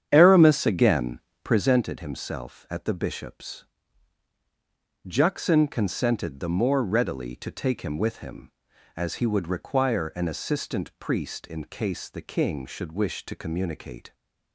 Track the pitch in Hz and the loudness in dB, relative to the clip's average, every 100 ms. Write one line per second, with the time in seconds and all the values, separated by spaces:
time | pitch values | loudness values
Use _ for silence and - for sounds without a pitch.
0 | _ 147 180 190 160 147 - 90 117 76 | _ 8 10 10 8 8 0 4 4 4
1 | 62 60 _ _ - 110 95 127 107 76 | 0 -8 _ _ -2 0 4 2 0 -8
2 | 78 69 - 73 62 - _ 85 - 90 | -8 -8 -8 -8 -8 -16 _ -6 -4 -4
3 | 90 - 64 _ - - _ _ _ _ | -4 -6 -12 _ -18 -18 _ _ _ _
4 | _ _ _ _ _ _ _ _ _ _ | _ _ _ _ _ _ _ _ _ _
5 | 95 85 170 - - 156 147 - 101 - | -4 0 0 0 2 2 2 0 -2 0
6 | 120 117 82 69 85 90 123 139 104 110 | -2 -2 -4 -6 -4 0 0 0 0 0
7 | 101 67 62 62 - - 131 127 76 76 | 0 -4 -8 -8 -12 -4 -4 -2 -4 -2
8 | 110 - 65 55 - _ _ _ _ - | -2 -4 -12 -12 -18 _ _ _ _ -6
9 | 87 - 120 104 82 90 - 135 131 110 | -6 -2 0 0 0 -6 -2 -2 0 -2
10 | 78 90 87 80 - 147 - 113 - _ | -4 -2 -4 -4 -4 -4 -4 -6 -6 _
11 | - 117 73 - - 82 73 - 107 90 | -4 -2 -2 -10 -8 -8 -8 -4 -4 -4
12 | - - - - 127 73 64 - 85 85 | -8 -12 -6 -2 -2 -2 -8 -8 -8 -2
13 | 98 - - - 85 82 92 76 - 58 | -2 -4 -12 -8 -4 -2 -2 -6 -10 -14
14 | - _ _ _ _ | -16 _ _ _ _